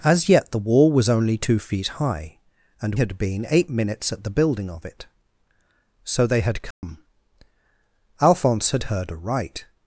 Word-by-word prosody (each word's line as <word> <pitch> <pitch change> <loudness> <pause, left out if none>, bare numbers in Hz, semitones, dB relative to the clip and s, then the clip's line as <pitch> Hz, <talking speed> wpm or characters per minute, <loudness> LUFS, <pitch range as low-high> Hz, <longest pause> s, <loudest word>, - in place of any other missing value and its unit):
As 165 +3 +4
yet 185 -3 +5
the 115 -4 -4
wall 130 +8 +6
was 130 -5 +3
only 110 -1 +2
two 110 +1 0
feet 95 -2 -6
high, 100 - -5 0.4
and 105 -1 -4
had 95 -2 -2
been 105 +1 -4
eight 170 +2 +3
minutes 110 -4 -3
at - - -11
the 110 - -7
building 115 - 0
of 85 -1 -15
it. - - -15 1.0
So 125 - +1
they 120 -1 +1
had 115 0 -3
come. 80 -4 -15 1.2
Alphonse 145 - +4
had 135 -4 -2
heard 95 -4 -5
aright. 110 +10 -6
115 Hz, 165 wpm, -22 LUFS, 100-135 Hz, 1.2 s, wall